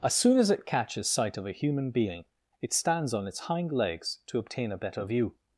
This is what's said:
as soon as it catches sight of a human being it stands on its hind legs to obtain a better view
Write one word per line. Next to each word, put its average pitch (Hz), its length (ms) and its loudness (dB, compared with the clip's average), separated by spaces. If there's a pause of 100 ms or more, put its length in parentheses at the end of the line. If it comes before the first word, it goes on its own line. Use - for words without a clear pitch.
as 135 120 0
soon 254 240 6
as 214 100 4
it - 160 0
catches 113 420 -2
sight 110 300 0
of 98 80 -6
a 101 60 -4
human 139 400 0
being 104 340 0 (360)
it - 120 -4
stands 165 400 0
on 101 140 -2
its - 140 -10
hind 170 300 -2
legs 101 560 -2
to - 100 -4
obtain 113 340 -4
a 98 60 -4
better 101 280 -4
view 110 320 0 (220)